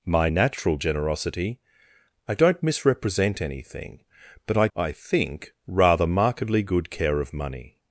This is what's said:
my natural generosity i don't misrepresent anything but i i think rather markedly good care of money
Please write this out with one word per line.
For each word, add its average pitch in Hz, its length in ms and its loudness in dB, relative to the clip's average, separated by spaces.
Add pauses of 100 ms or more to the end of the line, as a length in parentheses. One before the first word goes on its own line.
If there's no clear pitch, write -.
my 82 240 2
natural 87 500 0
generosity 78 800 -4 (680)
i 107 80 -4
don't 175 280 2
misrepresent 104 760 0
anything - 600 -10 (460)
but 107 100 0
i 107 180 4
i 82 160 -2
think - 640 -4 (120)
rather 87 400 4
markedly 110 580 0
good 90 260 0
care 76 300 -2
of 69 140 -6
money 69 440 -10 (120)